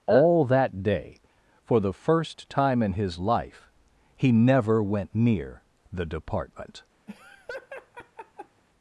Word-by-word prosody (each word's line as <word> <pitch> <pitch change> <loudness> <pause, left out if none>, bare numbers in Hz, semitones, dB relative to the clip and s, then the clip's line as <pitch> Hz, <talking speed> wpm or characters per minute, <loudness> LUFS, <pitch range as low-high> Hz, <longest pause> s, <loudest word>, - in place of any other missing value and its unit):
All 165 -1 +6
that 130 -6 +1
day, 105 0 -4 0.4
for 115 - +2
the 100 -2 -3
first 160 - -2
time 135 -3 +1
in 105 -3 -1
his 95 -3 -5
life, 115 +6 -4 0.4
he 135 - +2
never 115 -1 +4
went 100 -1 -4
near 105 - -1 0.3
the 90 -2 -6
department. 80 -1 -10
110 Hz, 110 wpm, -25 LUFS, 95-130 Hz, 0.4 s, All